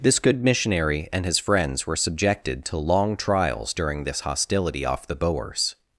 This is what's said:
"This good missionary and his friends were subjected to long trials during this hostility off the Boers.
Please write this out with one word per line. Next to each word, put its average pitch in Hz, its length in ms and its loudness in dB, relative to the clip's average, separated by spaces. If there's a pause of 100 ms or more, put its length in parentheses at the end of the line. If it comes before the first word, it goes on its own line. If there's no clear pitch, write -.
"This 131 140 4
good 127 260 4
missionary 82 680 2
and 92 140 -2
his 85 120 0
friends 78 480 0
were 80 100 -2
subjected 80 680 0
to - 140 -4
long 98 400 2
trials 78 560 0
during 73 300 -2
this 69 180 -6
hostility 76 640 -2
off 64 200 -2
the 76 100 -4
Boers. 73 600 -2 (220)